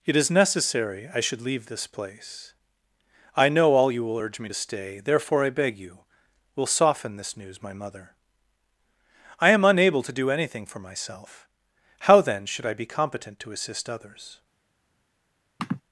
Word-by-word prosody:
It 160 - 0
is 150 +2 +3
necessary 170 - +1
I 120 - -2
should 115 - -2
leave 130 -2 -6
this 115 - -7
place. 105 0 -14 0.8
I 135 +1 +5
know 155 0 +4
all 130 0 +5
you 120 -1 -4
will 115 0 -5
urge 110 0 -7
me 110 - -10
to 105 - -12
stay, 95 0 -8
therefore 145 +4 0
I 135 - +1
beg 130 -5 -2
you 95 -1 -19 0.6
will 135 - -3
soften 145 -9 +1
this 100 - -9
news 95 -2 -18
my 100 -1 -13
mother. 100 -2 -15 1.3
I - - +7
am 210 -2 +5
unable 185 -8 +5
to 130 - -9
do 135 0 -3
anything 135 -7 -3
for 115 - -15
myself: 95 -1 -13 0.5
how, 200 +1 +8
then, 100 - -5
should - - -7
I - - -2
be 115 - -9
competent 125 -6 -6
to - - -14
assist - - -8
others? - - -14
120 Hz, 165 wpm, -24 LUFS, 100-150 Hz, 1.3 s, how